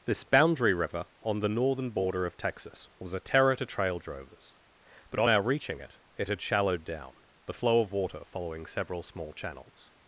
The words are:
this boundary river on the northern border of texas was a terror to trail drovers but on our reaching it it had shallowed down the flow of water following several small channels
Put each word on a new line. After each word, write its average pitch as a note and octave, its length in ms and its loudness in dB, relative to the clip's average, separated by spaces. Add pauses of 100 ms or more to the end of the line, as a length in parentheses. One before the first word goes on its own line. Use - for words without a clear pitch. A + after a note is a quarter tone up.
this - 180 0
boundary C3+ 500 4
river E2+ 320 -2 (160)
on G#2 200 0
the G#2 80 2
northern B2+ 420 0
border F#2+ 340 0
of F2 100 -6
texas - 640 -8
was F2+ 160 -8
a F#2+ 60 -4
terror C3+ 360 4
to B2 120 -6
trail F#2 320 -2
drovers C#2 580 -14 (540)
but - 80 -2
on A2+ 100 6
our G#2+ 160 6
reaching G#2 380 -2
it - 180 -18 (180)
it F#2+ 120 -2
had G#2 120 -2
shallowed F#2+ 440 2
down D2 300 -8 (320)
the - 60 -8
flow A#2 280 4
of G2+ 100 0
water F#2+ 340 -2
following E2 400 -8
several F2+ 380 -6
small D#2 300 -10
channels - 580 -14 (160)